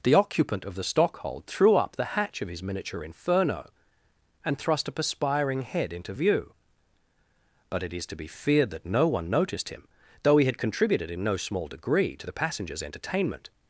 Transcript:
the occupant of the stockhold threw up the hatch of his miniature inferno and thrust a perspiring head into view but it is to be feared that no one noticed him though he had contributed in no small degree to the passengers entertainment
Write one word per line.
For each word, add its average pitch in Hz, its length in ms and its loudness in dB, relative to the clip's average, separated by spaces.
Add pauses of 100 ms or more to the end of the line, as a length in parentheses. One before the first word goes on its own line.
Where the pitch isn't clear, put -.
the 127 120 6
occupant 160 500 2
of 95 80 -6
the 92 100 -6
stockhold - 600 0
threw 208 300 4
up 123 200 2
the - 220 -4
hatch - 240 -4
of 98 60 -4
his 85 160 -8
miniature 95 400 -6
inferno 120 680 0 (720)
and 147 140 -2
thrust 156 300 0
a 147 40 -6
perspiring 139 720 -2
head 92 320 -4
into 87 200 -8
view 143 420 0 (1160)
but 92 120 -2
it 87 100 -6
is 87 140 -6
to - 100 -10
be 80 120 -10
feared 147 420 2
that 80 160 -10
no 117 220 4
one 87 200 0
noticed 110 420 0
him - 180 -14 (340)
though 147 160 8
he 143 80 6
had - 140 0
contributed 117 500 0
in 87 140 -4
no 104 120 2
small 90 300 -4
degree 110 520 -2
to - 100 -10
the - 80 -8
passengers 95 480 -6
entertainment 95 680 -4 (220)